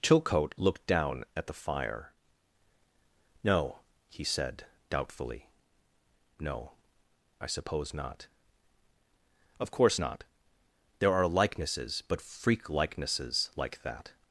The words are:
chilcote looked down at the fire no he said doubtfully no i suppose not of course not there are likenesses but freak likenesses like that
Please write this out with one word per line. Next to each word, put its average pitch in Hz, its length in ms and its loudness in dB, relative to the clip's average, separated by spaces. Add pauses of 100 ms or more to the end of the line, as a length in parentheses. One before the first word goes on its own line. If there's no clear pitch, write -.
chilcote 92 560 4
looked 95 300 0
down 71 360 0 (120)
at 80 120 -6
the - 60 -10
fire 64 600 -6 (1300)
no 90 380 2 (280)
he - 140 -10
said - 420 -4 (240)
doubtfully 65 600 -6 (880)
no 67 340 -8 (640)
i - 80 -8
suppose - 460 -4
not 69 340 -8 (1300)
of 120 120 -4
course - 280 6
not - 260 -4 (760)
there 98 140 6
are 92 140 6
likenesses 85 800 0
but 82 140 -2
freak - 480 0
likenesses 73 840 -2
like - 280 -4
that 58 300 -10 (180)